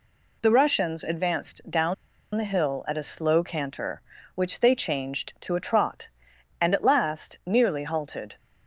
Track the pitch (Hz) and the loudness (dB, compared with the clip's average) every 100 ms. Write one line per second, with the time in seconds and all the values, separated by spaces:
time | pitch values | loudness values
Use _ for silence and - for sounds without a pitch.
0 | _ _ _ _ 226 233 294 254 170 160 | _ _ _ _ 4 6 4 2 0 -2
1 | - 165 180 165 - - - 160 160 190 | -4 -2 -2 -2 -4 -8 -2 0 0 -2
2 | _ _ _ 214 208 190 147 135 - 151 | _ _ _ -6 -2 0 0 -2 -4 -2
3 | 147 - 156 165 170 160 139 - 104 73 | -2 0 4 2 2 -4 -4 -4 -6 -8
4 | _ - - - 185 - 240 254 - 139 | _ -20 -12 -4 -4 4 4 4 0 -2
5 | 135 135 - - - 175 - 220 165 - | -4 -6 -8 -12 -4 -4 2 2 0 -4
6 | - _ _ _ _ _ 175 190 247 277 | -20 _ _ _ _ _ 0 2 2 2
7 | 160 156 - - - 226 226 147 147 160 | 0 -4 -8 -10 0 2 2 0 -4 -4
8 | 143 - 107 - _ _ | -4 -10 -10 -16 _ _